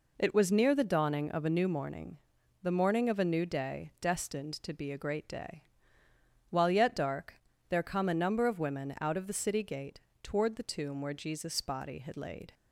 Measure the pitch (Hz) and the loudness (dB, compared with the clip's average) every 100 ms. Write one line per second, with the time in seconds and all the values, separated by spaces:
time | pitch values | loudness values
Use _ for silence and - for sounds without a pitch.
0 | _ - - 208 185 208 254 285 226 165 | _ 0 4 4 6 6 6 4 4 4
1 | 151 147 147 160 156 165 185 156 143 151 | 4 0 -2 -2 2 2 2 0 -4 -8
2 | 80 165 _ _ _ _ 180 180 190 226 | -12 -16 _ _ _ _ -2 2 4 4
3 | 240 202 180 165 175 147 135 143 160 _ | 2 2 2 2 0 -2 -2 -6 -10 _
4 | 175 175 - 143 147 147 - 147 143 139 | -2 0 -4 -8 -8 -8 -10 -8 -6 -4
5 | 147 151 - - - 156 _ _ _ _ | -4 -4 -6 -10 -10 -14 _ _ _ _
6 | _ _ _ _ _ 170 175 190 240 214 | _ _ _ _ _ 2 4 6 4 4
7 | 139 135 - - _ _ _ 175 170 196 | -2 -2 -8 -20 _ _ _ -2 0 0
8 | 190 165 180 220 240 185 147 139 139 - | 0 2 2 2 0 2 -2 -2 -6 -4
9 | 156 170 190 202 - 214 202 139 139 - | -2 -2 -2 -2 0 0 -2 -6 -8 -14
10 | _ _ - 202 226 220 - - 143 139 | _ _ -2 2 2 0 -8 -4 -4 -4
11 | 143 143 156 156 165 - - 131 135 156 | -6 -6 -6 -6 -4 -4 -4 -6 -6 -10
12 | 127 - - - - _ _ | -10 -8 -8 -10 -14 _ _